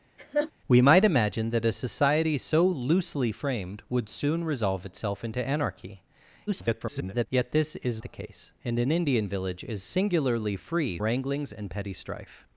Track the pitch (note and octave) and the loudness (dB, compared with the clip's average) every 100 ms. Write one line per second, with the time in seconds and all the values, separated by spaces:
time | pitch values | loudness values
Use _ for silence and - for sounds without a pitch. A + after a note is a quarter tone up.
0 | _ _ - D4 D#4+ _ - B2 C3 F3 | _ _ -4 -2 -2 _ 4 6 8 8
1 | G3+ C#3+ G#2+ G#2+ A2 A#2 A2+ - B2 - | 6 4 2 0 -2 0 0 -2 -4 0
2 | C#3+ D3+ D#3+ D3 - D#3 F#3 D#3+ B2 F3+ | 2 2 0 -2 0 2 2 0 2 2
3 | - C#3+ A#2+ - C#3+ A#2+ F#2 G2+ _ B2 | 0 -2 -2 -2 -4 -4 -4 -10 _ -2
4 | A2 - C#3+ E3+ E3 C3+ G#2 F#2+ F#2+ - | -2 -2 0 0 -2 0 0 0 -4 -4
5 | G#2 G2+ A2+ B2 B2 D3+ B2+ - G2+ G2 | -4 -4 -4 -4 -2 0 -2 -4 -16 -16
6 | _ _ _ - - G3 - - A#2 - | _ _ _ -10 -6 -2 -2 -2 -4 -4
7 | F#2 G#2+ A2+ B2+ B2 D#3 D3+ - B2+ A2 | -4 -2 0 0 2 0 0 -2 -4 -4
8 | - - G2 - - _ B2+ A#2 A#2+ E3+ | -8 -10 -10 -10 -14 _ -2 0 2 2
9 | D#3 A#2+ G2+ F#2+ F#2+ F2+ - G#2 - F3+ | 2 2 2 -2 -2 -4 -6 -4 0 0
10 | G3+ E3+ C3+ A#2 G#2+ G2 - E3+ C3+ E2+ | 2 2 2 0 0 -4 -2 -2 -2 0
11 | G#2+ B2+ C3+ C#3 C#3+ G#2+ G#2 G#2+ G2 F#2 | 0 0 -2 -4 -4 -6 -6 -6 -6 -8
12 | - F2+ - - - | -8 -10 -10 -20 -20